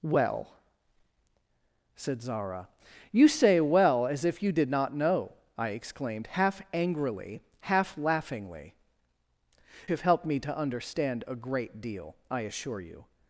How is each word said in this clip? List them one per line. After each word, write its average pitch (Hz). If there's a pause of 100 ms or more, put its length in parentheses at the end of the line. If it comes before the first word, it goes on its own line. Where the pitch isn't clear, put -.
"Well!" 135 (1400)
said 127
Zara. 101 (440)
"You 262
say 202
'Well!' 151
as 143
if 170
you 202
did 151
not 135
know!" 147 (240)
I 113
exclaimed 110
half 190 (100)
angrily, 139 (200)
half 190
laughingly. 107 (1120)
"Have 165
helped 170
me 147
to 143
understand 127
a 131
great 120
deal, 98 (140)
I 127
assure 107
you. - (220)